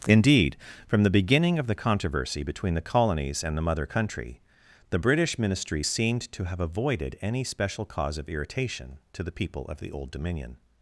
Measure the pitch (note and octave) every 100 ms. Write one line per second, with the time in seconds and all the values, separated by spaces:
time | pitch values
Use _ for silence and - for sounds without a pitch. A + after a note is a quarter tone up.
0 | - A2 A#2+ C#3+ D2 - - - - G#2+
1 | G#2 G2+ F2+ C#3 E3+ E3+ A#2+ G#2 A#2 G2+
2 | E2 C#2+ B1 D2 D2 - F#2+ E2 - B2
3 | A2+ D#2+ C#2 D2 D#2+ D2+ E2 D#2 D2 A2+
4 | G#2+ - A#1 A#1+ _ _ _ - _ F#2
5 | A2+ D3+ E3+ - G#2+ F#2+ - D2+ D2 -
6 | A2+ A#2+ - - F2 F2+ E2+ F2+ C#3 G#2+
7 | C#2 - G2+ B2 B2+ - G2 - G#2 -
8 | D2+ D2+ D2 D#2 C#2+ - C3 - B1+ C#2
9 | _ - E2+ - F#2 - C2 D#2 - D2+
10 | C2+ C2+ E2+ E2 B1 B1+ _ _